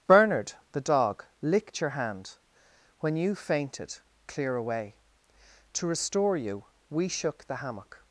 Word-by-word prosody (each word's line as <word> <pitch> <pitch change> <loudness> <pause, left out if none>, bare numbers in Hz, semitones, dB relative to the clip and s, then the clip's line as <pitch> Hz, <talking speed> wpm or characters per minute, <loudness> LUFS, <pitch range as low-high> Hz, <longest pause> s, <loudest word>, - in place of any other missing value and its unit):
Bernard 195 +1 +9 0.2
(the 145 - -3
dog) 135 -8 +3 0.2
licked 195 +8 +1
your 155 -3 0
hand, 110 -9 -5 0.6
when 155 -1 +1
you 185 +5 +1
fainted 150 -6 -3 0.3
clear 130 -3 -2
away. 115 -3 -4 0.8
To - - -1
restore 200 +4 +2
you, 100 - -5 0.2
we 165 +5 0
shook 160 -4 -3
the - - -5
hammock. - - -9
150 Hz, 135 wpm, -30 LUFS, 120-180 Hz, 0.8 s, Bernard